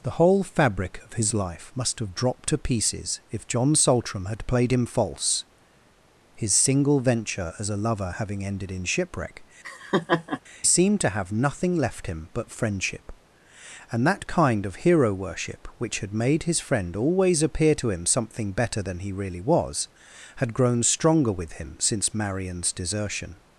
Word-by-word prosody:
The - - -4
whole 185 +4 +5
fabric 110 - 0
of - - -20
his 110 -2 +2
life 90 -6 -5
must 125 -3 -1
have 100 -6 -8
dropped 125 +5 -2
to 155 - +1
pieces 120 -6 -1
if - - -10
John 130 +6 +2
Saltram 120 -10 +4
had 110 +4 -9
played 125 0 +2
him 125 -2 +2
false. - - 0 0.9
His 110 -3 +1
single 140 +1 +5
venture 110 -8 -1
as 105 -1 -3
a 105 - -4
lover 100 -4 -3
having 100 -3 -6
ended 100 0 -7
in 95 -1 -8
shipwreck, 180 - -4 1.2
seemed 190 +3 +6
to - - +2
have 100 -3 -5
nothing 145 +10 0
left 130 -9 -3
him 80 -2 -10
but 120 -2 -6
friendship; 100 -6 -4 0.8
and 120 +4 +1
that 195 - +1
kind 120 - +2
of 95 -4 -8
hero 150 -12 +4
worship 95 0 -8
which - - -4
had 105 - -9
made 135 +9 +1
his 170 -2 +2
friend 90 -1 -3
always 175 - +3
appear 155 -1 +3
to 120 -5 -2
him 85 -3 -6
something 115 -3 +1
better 115 +1 -2
than 95 -2 -8
he 100 0 -7
really 95 -2 -7
was, - - +1 0.5
had 110 - -3
grown 120 -1 +3
stronger 160 +2 +4
with 90 -5 -8
him - - -13
since 110 -2 +2
Marian's 95 -4 -3
desertion. 100 +1 -5
115 Hz, 165 wpm, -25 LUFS, 100-140 Hz, 1.2 s, seemed